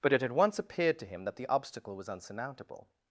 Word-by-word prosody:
But 145 -1 +5
it 130 - +7
had 130 -2 0
once 205 +10 +5
appeared 170 -3 +2
to - - -10
him 95 -1 -11
that - - -4
the 130 +1 -8
obstacle 120 -6 -1
was 95 0 -11
unsurmountable. 115 +9 -9
130 Hz, 230 wpm, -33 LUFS, 100-140 Hz, -, it